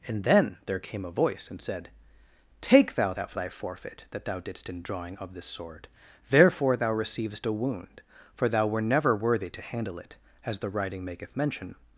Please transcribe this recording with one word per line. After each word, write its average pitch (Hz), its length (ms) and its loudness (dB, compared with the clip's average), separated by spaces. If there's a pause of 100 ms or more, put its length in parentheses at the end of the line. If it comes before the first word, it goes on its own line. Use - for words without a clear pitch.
And 107 160 -4
then 131 420 4
there 95 140 -2
came 98 260 -8
a 87 60 -8
voice 117 380 -2
and 95 120 -10
said: 90 280 -6 (720)
Take - 340 6
thou 98 180 2
that 95 200 -6
thy 92 180 -4
forfeit - 600 -10
that - 140 -10
thou 95 140 -4
didst - 300 -10
in 87 140 -10
drawing 90 340 -8
of 92 160 -12
this 87 120 -10
sword, 82 420 -12 (420)
therefore 139 480 6
thou 113 160 0
receivest 107 520 -2
a 113 80 0
wound, 107 480 -6 (340)
for 120 140 0
thou 110 180 4
were 110 140 0
never 123 340 4
worthy 104 340 0
to - 120 -10
handle 101 380 -6
it, - 180 -16 (280)
as 107 140 -4
the 107 100 -4
writing 95 360 -4
maketh - 300 -10
mention. 135 400 -4 (220)